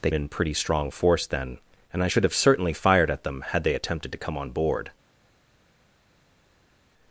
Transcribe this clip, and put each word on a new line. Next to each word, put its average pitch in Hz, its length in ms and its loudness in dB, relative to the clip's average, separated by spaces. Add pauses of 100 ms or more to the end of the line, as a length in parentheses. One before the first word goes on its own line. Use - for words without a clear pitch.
"They 82 100 2
in 73 160 -2
pretty 80 240 -2
strong 73 360 -2
force 85 360 2
then, 65 320 -6 (340)
and 90 100 -2
I 90 60 2
should 98 160 2
have - 140 2
certainly 90 360 4
fired 90 380 4
at 73 140 -4
them 69 240 -6
had 80 160 -2
they 76 100 2
attempted 73 380 -6
to - 60 -10
come 76 200 -6
on 69 140 -8
board. 67 400 -2 (2250)